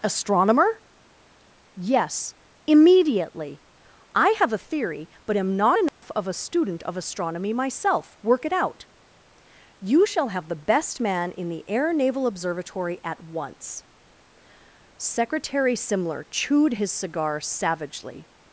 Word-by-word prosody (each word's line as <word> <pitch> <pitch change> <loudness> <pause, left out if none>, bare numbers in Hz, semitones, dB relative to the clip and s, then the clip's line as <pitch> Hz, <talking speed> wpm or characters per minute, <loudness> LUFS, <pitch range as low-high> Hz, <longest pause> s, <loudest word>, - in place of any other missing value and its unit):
"Astronomer?" 220 - +3 0.9
"Yes 205 +8 -1 0.3
immediately. 300 - +6 0.5
I 385 - +6
have 380 - +3
a 215 - 0
theory, 215 - -6 0.2
but 210 -1 +1
am 190 -1 -1
not 205 - +4
enough 345 -10 -1
of 210 -2 -3
a 185 - -4
student 195 - -2
of 180 0 -7
astronomy 175 +2 -5
myself 265 - -2
work 245 +6 +2
it 310 - -2
out." 370 - -2 1.0
"You 280 - +5
shall 345 -9 -1
have 185 -7 -7
the 155 -3 -8
best 270 +3 +1
man 180 -5 -1
in 180 -1 -8
the 165 -1 -9
Air 280 - 0
Naval 265 -2 +1
Observatory 180 -2 -5
at 165 +1 -8
once." 165 0 -9 1.1
Secretary 260 +1 -1
Simler 195 -8 -3
chewed 290 -2 +2
his 205 -4 -2
cigar 155 -5 -3
savagely. 150 0 -5
210 Hz, 125 wpm, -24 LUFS, 175-280 Hz, 1.1 s, immediately